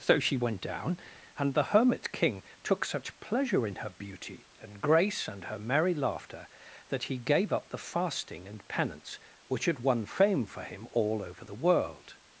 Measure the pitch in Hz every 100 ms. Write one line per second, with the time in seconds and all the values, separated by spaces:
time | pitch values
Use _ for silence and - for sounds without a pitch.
0 | - 160 - 127 120 101 - 82 147 180
1 | - - - - 139 143 135 214 254 -
2 | - - 160 98 - - - 196 - 151
3 | - - - 240 262 170 110 98 110 -
4 | 101 92 - 90 - - 101 101 143 160
5 | 202 - - 101 - 104 107 139 180 160
6 | 127 82 - 82 90 - - - - 131
7 | - 127 120 147 196 120 - 120 - 170
8 | 180 - - 82 92 107 - - 127 -
9 | - - - - - 127 - 143 123 120
10 | 104 - 208 190 110 - - 95 113 120
11 | 107 110 92 87 - 107 165 165 85 76
12 | - - - -